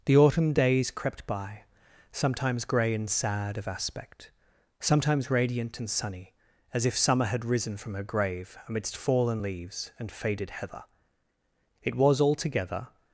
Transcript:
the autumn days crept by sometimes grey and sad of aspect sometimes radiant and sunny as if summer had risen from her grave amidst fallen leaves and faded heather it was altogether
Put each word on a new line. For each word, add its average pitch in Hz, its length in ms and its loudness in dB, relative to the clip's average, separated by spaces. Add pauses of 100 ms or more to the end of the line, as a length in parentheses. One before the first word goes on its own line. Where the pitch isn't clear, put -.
the 139 120 6
autumn 151 340 6
days 131 380 4
crept - 380 -6
by 101 380 -6 (460)
sometimes 127 540 0
grey 113 320 2
and 107 140 -4
sad 104 480 -2
of 101 100 -6
aspect - 640 -10 (480)
sometimes 147 500 2
radiant 120 520 0
and 113 100 -6
sunny 92 460 -6 (360)
as 120 140 0
if 123 100 2
summer 127 300 2
had 117 200 -2
risen 117 320 -2
from 101 180 -8
her 98 80 -6
grave 98 560 -4 (100)
amidst 110 260 -4
fallen 120 460 0
leaves 92 580 -8
and 110 140 -10
faded 101 400 -4
heather - 320 -10 (1000)
it 120 140 -4
was 135 260 6
altogether 127 680 0 (240)